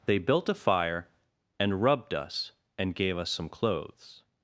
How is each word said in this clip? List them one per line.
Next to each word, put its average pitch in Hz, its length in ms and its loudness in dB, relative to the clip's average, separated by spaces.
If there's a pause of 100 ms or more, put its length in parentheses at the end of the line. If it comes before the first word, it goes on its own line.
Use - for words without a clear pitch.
They 101 120 4
built 131 320 2
a 208 60 0
fire 87 540 0 (500)
and 101 240 2
rubbed 127 320 2
us - 380 -6 (260)
and 95 160 -2
gave 92 240 -2
us 87 120 -6
some 82 180 -6
clothes. - 720 -6 (220)